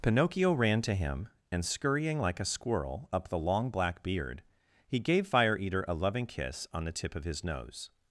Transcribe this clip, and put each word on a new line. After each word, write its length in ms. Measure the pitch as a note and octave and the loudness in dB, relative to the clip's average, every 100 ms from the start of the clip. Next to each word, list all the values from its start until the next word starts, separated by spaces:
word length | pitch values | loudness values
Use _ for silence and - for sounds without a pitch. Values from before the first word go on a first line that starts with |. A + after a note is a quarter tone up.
Pinocchio 520 | A#2+ A2+ F3 F#3 F#3 | 4 4 4 4 2
ran 280 | D3+ A2+ G#2+ | 4 4 4
to 140 | A#2 | 2
him 340 | G2 D2+ C#2 G#2+ _ _ | 0 0 -2 -6 _ _
and 120 | F2 | -2
scurrying 540 | E2+ - C#3 C#3+ D#3 D#3 | -2 -2 0 0 0 0
like 220 | F#2+ F2+ | 0 0
a 60 | |
squirrel 640 | G2 - A#2+ G#2+ C2+ D2 D3+ | -4 -4 0 0 0 -6 -2
up 160 | F#2+ - | -4 -2
the 100 | F2 | -2
long 320 | D#2+ G2+ B2 | 2 2 0
black 320 | G2+ F2+ E2+ | 0 0 -2
beard, 420 | F#2 F#2 C2 C2 - _ _ _ _ | -2 -2 -4 -8 -14 _ _ _ _
he 120 | B2+ | -2
gave 280 | A#2 F3+ | 2 0
Fire 320 | G3 B2+ A2+ G2+ | 4 4 4 2
Eater 280 | F#2+ F#2+ F2+ | 0 -2 0
a 80 | |
loving 320 | E2 F#2+ A2+ B2 | 0 0 0 -6
kiss 400 | - C2 - - | -4 -6 -6 -8
on 140 | E2 | -4
the 60 | E2 | -4
tip 240 | E2 E2+ | -4 -6
of 100 | E2 | -6
his 180 | E2 D2 | -6 -6
nose. 460 | F2 C#2 A1+ - - _ _ | -6 -6 -10 -14 -16 _ _